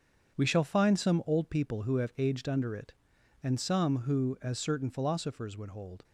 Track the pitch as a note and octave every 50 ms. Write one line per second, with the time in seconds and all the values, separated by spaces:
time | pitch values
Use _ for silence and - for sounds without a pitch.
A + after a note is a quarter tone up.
0 | _ _ _ _ _ _ _ - C#3 C3+ - E3+ D3+ - - G3+ G3 G#3 G3+ F3+
1 | - F#3+ F3 E3+ - - D#3 D#3+ D#3+ _ - D#3 C#3 - A#2+ G#2+ G#2 B2 C3 B2+
2 | A#2+ A#2 _ - C3+ C3+ C3+ B2+ - D3 C3+ C3+ B2 A#2+ G#2+ G#2 - - - _
3 | _ _ _ _ _ _ _ _ - C3 B2+ B2+ - - F3+ F#3+ F3 D3 C#3 C3
4 | A#2+ C#3 C#3+ C3+ C3 B2+ C3+ - - B2+ B2 - - - D3+ C#3 C3+ B2 - C3+
5 | C3 C#3+ E3 E3+ - D3+ - - A#2 G#2+ G2+ G#2 G#2 F#2 F#2+ G#2+ G2 F#2 F#2 F#2
6 | - _